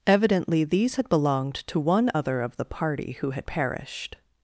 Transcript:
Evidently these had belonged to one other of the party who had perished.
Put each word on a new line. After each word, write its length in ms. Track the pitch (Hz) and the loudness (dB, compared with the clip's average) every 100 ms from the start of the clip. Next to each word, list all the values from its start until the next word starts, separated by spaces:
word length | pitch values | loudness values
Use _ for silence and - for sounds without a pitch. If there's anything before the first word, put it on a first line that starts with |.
| - | 4
Evidently 560 | 202 220 190 - 160 | 4 6 2 2 0
these 320 | 156 180 247 | 2 2 2
had 160 | - 254 | -2 2
belonged 460 | 165 147 135 135 - | 2 2 0 -2 -8
to 240 | - 170 | -4 -2
one 300 | 147 190 247 | 2 2 2
other 280 | 156 135 131 | 0 0 -2
of 160 | 120 - | -4 -6
the 80 | |
party 480 | - - 160 143 - 127 | -8 -4 -4 -4 -6 -6
who 100 | 139 | -4
had 180 | 131 - | -4 -6
perished. 720 | - 131 - - - - - _ _ | -4 -2 -4 -10 -14 -14 -16 _ _